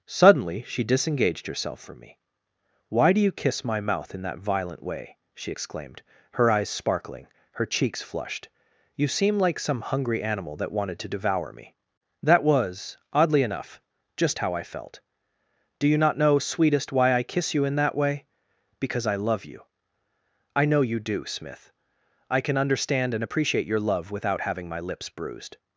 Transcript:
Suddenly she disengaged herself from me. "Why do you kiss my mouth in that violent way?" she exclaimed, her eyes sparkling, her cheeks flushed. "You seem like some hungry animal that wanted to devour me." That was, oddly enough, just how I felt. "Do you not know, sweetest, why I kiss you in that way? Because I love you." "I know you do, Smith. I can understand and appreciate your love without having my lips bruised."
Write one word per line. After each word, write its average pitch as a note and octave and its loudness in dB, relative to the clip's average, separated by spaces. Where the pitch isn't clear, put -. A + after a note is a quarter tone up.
Suddenly A#2+ 6
she - -4
disengaged B2 0
herself - -8
from B1+ -18
me. - -20
"Why C3 6
do G#3 4
you G3+ 4
kiss - -2
my A2+ -2
mouth G2+ -2
in F#2 -8
that D#2 -6
violent F#2+ -2
way?" D2+ -8
she - -8
exclaimed, D2 -10
her A#2 4
eyes G#2 2
sparkling, D2+ -4
her A2+ -2
cheeks - -2
flushed. - -8
"You C#3+ 0
seem G#3 0
like F3+ 0
some B2 -2
hungry A#2+ -2
animal F#2+ -4
that F#2 -4
wanted G2 -2
to G2+ -8
devour F#2+ -2
me." A1+ -20
That D3+ 6
was, A#2 2
oddly D3+ 4
enough, G2 -6
just D#3+ 0
how F#2 0
I E2+ -4
felt. - -12
"Do C#3+ 2
you D3+ 6
not D#3 4
know, D3 6
sweetest, D3 2
why B2+ 4
I B2 2
kiss - -4
you C#3+ 2
in C#3 0
that D3 0
way? C#3+ -2
Because B2 -2
I G#2 2
love G#2 -2
you." B1+ -16
"I C#3+ 4
know D3 4
you A#2 0
do, G#2+ -4
Smith. - -12
I C3 0
can C#3 -2
understand C3+ 0
and A2 -2
appreciate A#2 -2
your G#2+ 0
love G2 -2
without G2+ -2
having F2+ -6
my E2+ -6
lips F2 -8
bruised." C2 -10